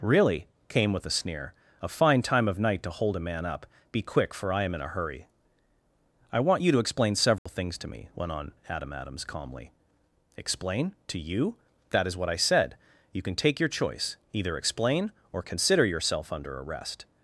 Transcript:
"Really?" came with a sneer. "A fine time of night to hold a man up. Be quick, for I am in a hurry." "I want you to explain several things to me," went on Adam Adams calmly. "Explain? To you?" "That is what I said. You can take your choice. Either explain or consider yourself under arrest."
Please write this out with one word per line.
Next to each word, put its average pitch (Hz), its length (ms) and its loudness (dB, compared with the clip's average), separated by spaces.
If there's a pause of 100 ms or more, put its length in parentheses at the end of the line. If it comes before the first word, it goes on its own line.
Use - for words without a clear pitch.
"Really?" 113 460 4 (200)
came 107 260 4
with 90 120 -2
a 80 60 -4
sneer. 73 420 -4 (260)
"A 95 80 -6
fine 143 360 4
time 120 240 4
of 92 100 0
night 104 240 2
to 90 80 -6
hold 101 260 0
a 85 120 -4
man 85 180 -4
up. 78 220 -6 (240)
Be 113 100 0
quick, - 320 0
for 98 180 -2
I 98 120 2
am 92 100 0
in 80 80 -4
a 69 60 -6
hurry." 80 400 -6 (1040)
"I 117 80 2
want 175 240 4
you 175 100 6
to 135 60 6
explain 107 380 2
several - 340 2
things 90 280 -4
to 82 100 -10
me," 62 280 -12
went 85 160 -4
on 73 200 -8 (180)
Adam 71 240 -6
Adams 67 320 -10
calmly. 64 460 -12 (680)
"Explain? 110 580 -4 (120)
To 98 100 -8
you?" 98 380 -2 (340)
"That 95 160 2
is 90 100 -2
what 90 140 -2
I 85 60 0
said. 90 400 2 (360)
You 92 100 -4
can 90 140 -4
take 147 240 2
your 165 80 2
choice. - 480 -4 (160)
Either 90 240 -2
explain 135 560 0 (220)
or 92 80 -4
consider 151 420 2
yourself 80 480 -2
under 71 260 -8
arrest." 71 460 -10 (200)